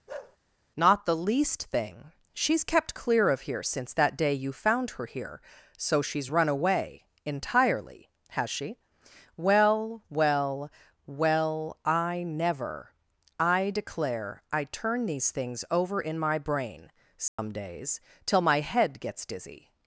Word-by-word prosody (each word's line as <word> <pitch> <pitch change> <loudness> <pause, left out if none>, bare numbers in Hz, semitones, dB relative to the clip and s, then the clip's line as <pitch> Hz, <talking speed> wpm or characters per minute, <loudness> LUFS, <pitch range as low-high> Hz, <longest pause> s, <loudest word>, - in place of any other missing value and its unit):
"Not 200 0 +6
the 170 - +3
least 220 - 0
thing. - - -4 0.2
She's 320 +1 +2
kept 325 -1 +2
clear 230 -3 +3
of 135 0 +1
here - - -5
since 130 -3 -3
that 150 -2 +3
day 150 -3 +2
you 135 0 -3
found 230 - +1
her - - -8
here. - - -9 0.4
So 150 -3 +2
she's 140 -1 -4
run 165 0 +3
away, 175 +7 0 0.2
entirely, 195 - +1 0.2
has - - -2
she? - - -5 0.6
Well, 210 +4 +4
well, 145 -1 +1 0.3
well 155 +1 0
I 170 +2 +1
never! 165 - -3 0.4
I 180 +4 +3
declare, 140 - -4
I 150 -1 0
turn 230 - -2
these 145 -9 0
things 125 -3 -5
over 180 +4 +1
in 160 0 -5
my 155 0 +1
brain, 130 - -5 0.3
some 110 -1 -4
days, 105 - -6 0.2
till 190 -2 +4
my 150 -4 +4
head 235 +11 +1
gets - - -7
dizzy." - - -12
155 Hz, 135 wpm, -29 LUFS, 140-200 Hz, 0.6 s, Not